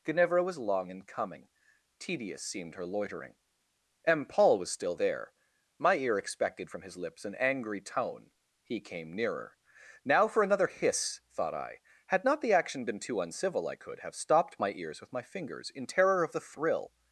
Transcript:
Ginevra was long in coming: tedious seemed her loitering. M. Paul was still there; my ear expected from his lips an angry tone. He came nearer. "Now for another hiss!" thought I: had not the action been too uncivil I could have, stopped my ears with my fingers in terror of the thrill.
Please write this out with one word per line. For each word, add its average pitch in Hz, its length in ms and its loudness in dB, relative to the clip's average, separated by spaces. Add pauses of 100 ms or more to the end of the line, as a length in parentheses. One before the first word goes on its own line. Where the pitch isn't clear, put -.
Ginevra 175 400 4
was 180 140 -4
long 98 320 0
in 95 140 -12
coming: 87 440 -8 (520)
tedious 110 420 -6
seemed 85 320 -8
her 90 140 -8
loitering. 92 480 -6 (680)
M. 160 220 2
Paul 180 320 6
was 90 140 -4
still 87 240 -4
there; 80 400 0 (440)
my 175 180 4
ear 123 220 2
expected - 520 -4
from 87 140 -12
his 90 140 -14
lips 87 280 -8
an 101 100 -6
angry 123 460 -2
tone. 85 500 -4 (320)
He 110 180 -4
came 82 320 -10
nearer. 90 460 -4 (460)
"Now 165 240 6
for 214 160 4
another 190 240 4
hiss!" - 600 0
thought 82 240 -4
I: 65 280 -8 (260)
had 185 180 0
not 302 180 2
the 233 100 2
action 156 320 2
been 104 160 -4
too 110 200 -2
uncivil 90 460 -2
I 69 80 -4
could - 240 -12
have, 85 160 -12
stopped - 460 2
my 101 100 2
ears 80 300 -8
with - 120 -18
my 123 100 -6
fingers 123 460 -10
in 127 200 -10
terror 185 340 4
of 156 80 0
the 160 100 -4
thrill. 143 520 -2 (200)